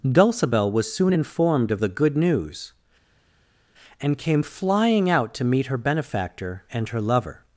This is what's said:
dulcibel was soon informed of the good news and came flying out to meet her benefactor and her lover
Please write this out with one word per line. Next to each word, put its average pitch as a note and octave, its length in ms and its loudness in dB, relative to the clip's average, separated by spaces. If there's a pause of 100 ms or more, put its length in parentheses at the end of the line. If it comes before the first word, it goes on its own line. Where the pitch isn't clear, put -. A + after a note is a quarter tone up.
dulcibel B2+ 680 4
was A2 220 -2
soon F#3 200 2
informed D#3 600 0
of G2+ 100 0
the G#2 80 2
good C#3+ 300 0
news C#3 560 -2 (1300)
and C#3+ 160 0
came D3+ 260 0
flying G3+ 680 0
out B2 240 0
to B2 100 -4
meet B2+ 220 2
her C3 100 -4
benefactor G#2 960 -4
and A2+ 160 -4
her A#2 120 -4
lover A2+ 440 -2 (120)